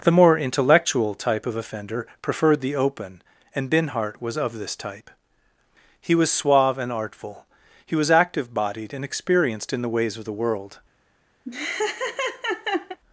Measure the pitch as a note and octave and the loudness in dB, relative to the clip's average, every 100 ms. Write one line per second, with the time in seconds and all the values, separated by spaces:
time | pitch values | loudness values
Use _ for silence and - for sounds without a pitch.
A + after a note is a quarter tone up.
0 | - F3 E3+ D#3+ C3+ C3+ C3 D#3+ - C3 | 4 6 6 6 0 0 6 4 4 0
1 | G#2+ G2 - A2 B2 A2 A2 G#2+ G2+ A#2 | -2 -2 -2 -2 -2 -6 -8 -10 -8 -8
2 | A2+ - - B2+ D#3+ D3 C3 C#3+ C3+ - | -8 -8 -6 2 2 4 0 0 -2 -2
3 | G2 F2+ _ _ _ C#3+ C3+ D#3+ D#3+ B2 | -14 -14 _ _ _ -8 0 0 0 -2
4 | G#2+ G#2+ A#2 C#3 B2+ A2 G2 - G#2+ G2+ | -4 -4 -6 -4 -4 -6 -10 -8 -10 -12
5 | - _ _ _ _ _ _ _ _ _ | -20 _ _ _ _ _ _ _ _ _
6 | - E3+ E3 - C#3+ C#3 C3+ C3 B2 A#2 | 0 2 2 0 4 6 6 0 -4 -4
7 | A2 - G#2 - _ _ _ _ - D#3+ | -6 -8 -14 -14 _ _ _ _ -4 -2
8 | D3+ E3 F3 - A#2+ A2+ G#2 G#2+ A2 C3+ | 4 6 4 -2 -4 -4 -4 -6 -10 -10
9 | C#3 - - F3+ C#3+ G#2+ - B2 A#2+ A2+ | -8 -8 0 2 2 -2 -6 -4 -2 0
10 | A2+ G#2+ A2 G#2 A#2 G#2+ G2 - _ _ | -2 -4 -8 -4 -2 -2 -6 -20 _ _
11 | _ _ _ _ B3 B3 D4+ - G#4+ - | _ _ _ _ -14 -10 -8 -4 -4 -4
12 | B4 - C5 - - F#4 G#4 G4 - F#4 | -8 -4 -6 -6 -6 -6 -4 -4 -6 -18
13 | _ | _